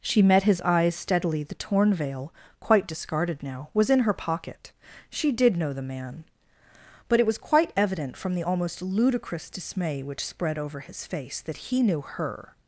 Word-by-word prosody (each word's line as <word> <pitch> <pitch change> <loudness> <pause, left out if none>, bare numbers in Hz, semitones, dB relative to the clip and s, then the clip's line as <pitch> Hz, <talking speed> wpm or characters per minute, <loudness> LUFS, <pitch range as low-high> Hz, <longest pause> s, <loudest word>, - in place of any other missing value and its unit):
She 215 - +4
met 190 0 +7
his 195 -3 +3
eyes 170 -1 +3
steadily 175 -4 0
the 145 - -10
torn 205 +1 +3
veil, 140 -3 -5 0.3
quite 215 -3 +4
discarded 160 -1 -3
now, 135 +2 -8
was 215 +3 +3
in 270 -1 +6
her 215 -4 +3
pocket. 165 -2 -6 0.4
She 300 -2 0
did 240 -6 +4
know 155 -4 -1
the 135 - -7
man; 130 +3 -9 0.8
but 235 -1 +4
it 240 - +6
was 220 0 +1
quite 310 +2 +3
evident 190 -10 0
from 185 -1 -3
the 175 - -2
almost 175 0 -2
ludicrous 200 -2 0
dismay 165 -6 -5
which 140 0 -5
spread 155 -3 -3
over 150 -1 -6
his - - -10
face 135 -5 -6
that 160 - -8
he 255 0 -1
knew 175 -10 +2
her. - - -7
175 Hz, 185 wpm, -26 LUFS, 150-205 Hz, 0.8 s, met